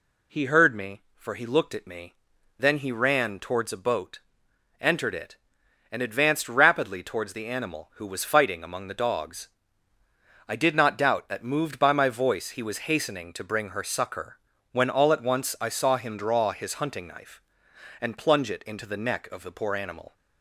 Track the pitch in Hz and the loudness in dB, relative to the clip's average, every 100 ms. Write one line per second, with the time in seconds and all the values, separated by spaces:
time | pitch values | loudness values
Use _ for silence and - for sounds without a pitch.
0 | _ _ _ 151 131 156 165 107 98 98 | _ _ _ -6 2 6 6 4 -10 -12
1 | _ _ - 104 117 143 - 113 - 87 | _ _ -10 -8 0 0 0 -8 -10 -14
2 | 87 _ _ _ _ _ 135 147 135 113 | -16 _ _ _ _ _ 2 2 -2 2
3 | 127 139 113 98 - 123 110 98 120 113 | 2 2 0 -6 -2 -2 -2 -4 0 -2
4 | 90 - _ _ _ _ _ _ 143 170 | -4 -18 _ _ _ _ _ _ 0 0
5 | 120 87 - - _ _ _ _ _ 117 | -2 -6 -12 -20 _ _ _ _ _ -6
6 | 123 113 151 151 - 120 156 170 104 92 | -4 2 2 2 0 6 6 6 -4 -8
7 | - 113 104 110 110 127 107 78 - - | -6 -4 -4 -8 -6 -6 -6 -10 -14 -12
8 | 104 95 - 151 127 85 82 90 95 98 | -8 -6 4 4 4 -2 -8 -10 -10 -4
9 | 120 90 78 - - _ _ _ _ _ | -2 -2 -4 -12 -18 _ _ _ _ _
10 | _ _ _ _ - 113 165 156 147 107 | _ _ _ _ -10 0 2 6 4 4
11 | 139 98 - 98 120 143 160 131 143 143 | 2 2 -2 -8 -2 -2 -2 2 4 6
12 | 135 113 131 95 - - 110 98 - 156 | 2 2 0 0 -4 -8 -6 -6 -2 -2
13 | - 95 85 - 92 110 104 95 - - | -2 -10 -12 -12 -4 -4 -2 -8 -6 -4
14 | 123 - - - _ _ _ 120 127 131 | -4 -6 -10 -16 _ _ _ 2 2 6
15 | 147 151 120 127 135 - 117 - 139 127 | 6 4 2 0 -2 -6 -6 0 0 0
16 | 117 104 104 117 107 92 98 - 147 107 | -2 -6 0 2 2 -2 -8 -6 -6 -8
17 | 87 80 - - _ _ _ - - - | -12 -16 -20 -20 _ _ _ -20 -20 -8
18 | 120 107 - 147 120 90 - 104 107 101 | -8 -2 2 4 2 -6 -8 -12 -8 -4
19 | 117 101 - 95 92 - 107 98 95 82 | -4 -4 -6 -14 -14 -6 -4 -4 -6 -12
20 | - _ _ _ | -18 _ _ _